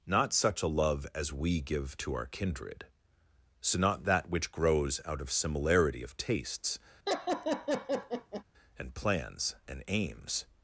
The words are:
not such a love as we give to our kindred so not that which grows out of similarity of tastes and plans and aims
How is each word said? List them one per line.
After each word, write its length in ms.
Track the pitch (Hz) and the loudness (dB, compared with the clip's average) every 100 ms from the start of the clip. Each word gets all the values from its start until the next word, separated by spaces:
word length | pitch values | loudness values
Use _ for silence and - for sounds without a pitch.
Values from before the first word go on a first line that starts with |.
not 280 | - 101 135 | 2 2 4
such 280 | - 110 - | 2 2 2
a 60 | 82 | 0
love 380 | 78 78 73 71 | 4 4 2 -2
as 180 | 76 71 | -6 -6
we 300 | 71 82 85 | 0 2 2
give 340 | 71 76 69 - | 0 -2 -2 -6
to 160 | - | -4
our 100 | 64 | -4
kindred 600 | 60 - 98 76 50 50 - _ _ _ _ _ _ _ | -6 -4 -2 -2 -8 -12 -16 _ _ _ _ _ _ _
so 160 | - 90 | 0 4
not 260 | 95 98 | 4 4
that 240 | 95 92 - | 2 2 2
which 220 | 87 - | -2 -2
grows 480 | - 80 78 71 - | 4 6 6 2 -2
out 160 | 80 76 | -4 -6
of 100 | 67 | -2
similarity 720 | - 80 73 76 90 76 62 | -2 -2 0 4 6 4 0
of 160 | 58 - | -10 -8
tastes 640 | - 98 62 - - - - - - 370 - 311 311 285 - 285 - 269 - 247 - 214 - - - - | -2 -2 -2 -6 -6 -6 -14 -8 -2 -2 0 -2 0 -2 0 -2 0 -4 -2 -8 -6 -10 -10 -20 -20 -12
and 160 | 64 | -10
plans 640 | - 107 92 55 50 - - - | -2 0 0 -2 -4 -6 -6 -12
and 160 | 67 - | -10 -2
aims 580 | 104 82 55 - - - _ | -2 -2 -6 -6 -8 -8 _